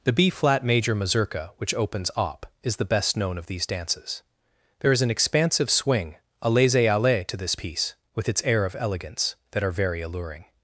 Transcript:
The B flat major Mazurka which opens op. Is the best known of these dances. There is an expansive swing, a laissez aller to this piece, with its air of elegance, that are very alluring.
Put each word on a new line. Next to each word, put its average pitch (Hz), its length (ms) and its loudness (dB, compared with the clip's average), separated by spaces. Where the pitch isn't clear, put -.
The 123 100 2
B 180 180 6
flat 139 340 2
major 120 300 2
Mazurka 98 640 -2
which - 180 -4
opens 104 400 -2
op. 87 360 -6
Is 117 140 -4
the 98 140 -2
best 107 240 0
known 95 220 -2
of 85 80 -10
these 90 220 -6
dances. - 560 -6
There 139 120 2
is 127 120 2
an 120 80 0
expansive 156 580 2
swing, 95 460 0
a 117 80 0
laissez 123 400 4
aller 107 360 2
to - 120 -8
this 92 180 -4
piece, - 420 -6
with - 140 -2
its - 160 0
air 113 200 2
of 95 140 -4
elegance, 92 560 -4
that 101 140 0
are 95 80 0
very 90 280 0
alluring. 85 440 -8